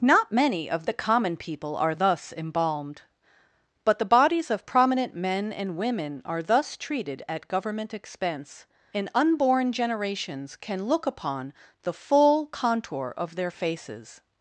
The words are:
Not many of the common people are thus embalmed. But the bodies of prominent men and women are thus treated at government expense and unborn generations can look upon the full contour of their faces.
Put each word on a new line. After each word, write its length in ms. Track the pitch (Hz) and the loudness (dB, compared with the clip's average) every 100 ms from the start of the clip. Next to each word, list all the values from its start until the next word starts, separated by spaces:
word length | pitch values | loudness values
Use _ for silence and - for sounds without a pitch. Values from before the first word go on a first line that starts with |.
Not 280 | 240 359 453 | 6 4 4
many 360 | 226 285 180 156 | 2 2 0 -2
of 200 | 165 160 | -2 -2
the 80 | |
common 420 | - - 233 196 165 | -4 0 2 2 -4
people 380 | - 151 151 | -8 -8 -6
are 180 | 151 160 | -2 -2
thus 400 | 160 196 170 - | 2 2 2 -4
embalmed. 680 | - 160 165 165 151 143 147 _ _ _ _ _ _ _ _ | -10 -4 0 0 -2 -8 -14 _ _ _ _ _ _ _ _
But 160 | - 208 | 0 0
the 60 | |
bodies 440 | 202 240 294 339 320 | 4 6 6 2 -2
of 200 | 208 - | -4 0
prominent 480 | 254 254 254 247 | 2 4 2 -2
men 360 | 170 185 190 208 | -4 -4 -2 -4
and 280 | 208 196 165 | -6 -6 -4
women 420 | 233 226 151 143 - | -4 -2 -6 -8 -6
are 160 | 165 | -6
thus 340 | 165 240 294 - | 2 2 2 -10
treated 460 | - 294 147 135 - | -6 -6 -6 -8 -6
at 220 | 160 - | -8 -4
government 460 | - 214 214 220 | -4 -4 -6 -8
expense 720 | 208 - - 180 147 147 - - _ _ | -12 -14 -6 -4 -4 -10 -18 -20 _ _
and 160 | 208 202 | -6 0
unborn 580 | 240 320 320 262 262 254 | 2 4 4 4 4 2
generations 840 | 240 233 226 202 196 - 135 139 | 0 -2 -2 -4 -4 -8 -8 -10
can 300 | - - 190 | -14 -8 -6
look 220 | 208 320 285 | 0 0 0
upon 460 | - 156 135 135 - - _ | -4 -4 -4 -8 -12 -20 _
the 120 | 180 | -8
full 500 | 165 - 285 294 302 | -8 2 6 6 4
contour 680 | 294 - 240 226 - 139 127 - | -2 -2 0 0 -4 -6 -6 -6
of 200 | 170 170 | -6 -4
their 140 | 180 | -4
faces. 720 | - 170 160 - 113 113 - _ _ | -2 -4 -4 -8 -14 -14 -20 _ _